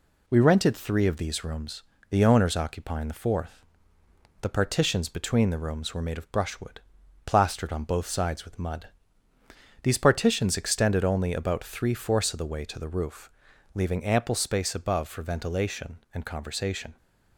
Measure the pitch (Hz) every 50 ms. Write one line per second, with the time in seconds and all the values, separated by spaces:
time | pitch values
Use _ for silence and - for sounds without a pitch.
0 | _ _ _ _ _ _ 123 120 120 151 180 196 - 160 110 - - - 104 104
1 | 101 95 82 76 85 78 76 - - 82 78 78 76 73 - - - _ _ _
2 | _ _ 101 98 104 110 120 117 98 85 - 85 80 78 - - - - 82 78
3 | 78 78 76 - - 120 107 87 80 - - - _ _ _ _ _ _ _ _
4 | _ _ _ _ _ _ _ - - - - 104 101 - - - 156 - - 95
5 | 80 - - 85 - - - 117 110 95 85 78 80 80 78 78 80 - - 85
6 | 82 82 80 - 82 _ - 104 95 - - - 95 - - - _ _ - -
7 | - - - _ _ - - 104 98 90 - - - 85 85 78 78 - 90 87
8 | 85 - - - 90 85 82 - - - - - 87 82 80 80 - - _ _
9 | _ _ _ _ _ _ _ _ _ _ - - - - _ - - 131 123 -
10 | - 143 131 - - 226 220 - - 95 85 - - - - - 113 107 101 92
11 | 95 92 95 95 92 87 85 82 82 92 87 - - - - - 120 120 120 -
12 | - - 110 110 - - - 80 82 76 80 76 73 - - 85 82 78 82 92
13 | 82 76 - - - - _ _ _ - - _ _ _ _ 101 95 85 90 90
14 | - 104 107 117 - - 120 - - - 107 98 90 - - 92 - 104 98 82
15 | 80 - - - 85 85 87 82 - 85 85 92 101 104 - - - - 82 85
16 | _ _ - 87 80 - 85 78 73 76 - - 98 95 95 - - - - _
17 | _ _ _ _ _ _ _